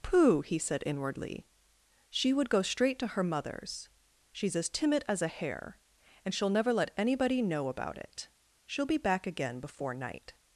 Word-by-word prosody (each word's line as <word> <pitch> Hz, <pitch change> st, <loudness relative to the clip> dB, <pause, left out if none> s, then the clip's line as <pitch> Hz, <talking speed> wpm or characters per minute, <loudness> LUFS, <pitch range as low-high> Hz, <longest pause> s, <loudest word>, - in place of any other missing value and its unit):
'Pooh,' 345 Hz, -, +7 dB
he 165 Hz, -, -2 dB
said 155 Hz, -3 st, -1 dB
inwardly, 140 Hz, -3 st, -5 dB, 0.6 s
'she 260 Hz, 0 st, +3 dB
would 285 Hz, +1 st, +2 dB
go 210 Hz, -4 st, +5 dB
straight 255 Hz, +7 st, +2 dB
to 245 Hz, -, -1 dB
her 195 Hz, -3 st, -1 dB
mother's. 155 Hz, -5 st, -4 dB, 0.4 s
She's 195 Hz, -, -2 dB
as 170 Hz, 0 st, +1 dB
timid 295 Hz, -, +2 dB
as 205 Hz, -4 st, 0 dB
a 165 Hz, -, +2 dB
hare; 165 Hz, -, -7 dB, 0.5 s
and 190 Hz, -, -2 dB
she'll 200 Hz, +1 st, +1 dB
never 220 Hz, +5 st, +3 dB
let 220 Hz, -, +1 dB
anybody 255 Hz, +4 st, +3 dB
know 155 Hz, -, 0 dB
about 130 Hz, -, -6 dB
it. -, -, -11 dB, 0.4 s
She'll 280 Hz, -, -2 dB
be 320 Hz, +1 st, +2 dB
back 190 Hz, -8 st, +1 dB
again 135 Hz, -9 st, -4 dB
before 140 Hz, -1 st, -6 dB
night. 125 Hz, -1 st, -9 dB
195 Hz, 175 wpm, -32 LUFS, 155-255 Hz, 0.6 s, Pooh